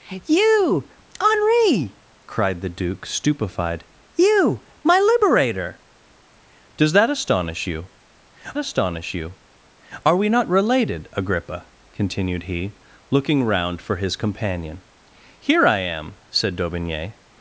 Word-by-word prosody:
"You! 410 +4 +3 0.3
Henri!" 425 - +3 0.3
cried 95 -3 -2
the 95 - -5
duke, 90 +1 -6
stupefied, 90 - -3 0.3
"you! 395 +3 +4 0.2
my 350 +4 +6
liberator?" 425 +1 +3 1.0
"Does 155 +1 +3
that 205 +4 +6
astonish 90 - -1
you 85 0 -6 0.7
astonish 95 - -3
you? 85 +1 -7 0.7
Are 170 - +5
we 210 +2 +1
not 240 -1 +2
related, 220 +6 +1
Agrippa?" 95 -3 -4 0.3
continued 90 -3 -3
he, 95 +3 -6 0.4
looking 140 0 +2
round 90 -5 -1
for 105 - -4
his 95 -1 -3
companion. 90 -5 -5 0.6
"Here - - +4
I - - +4
am," 80 -5 -6
said 90 - +1
D'Aubigné. 85 +1 -5
100 Hz, 110 wpm, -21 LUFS, -, 1.0 s, my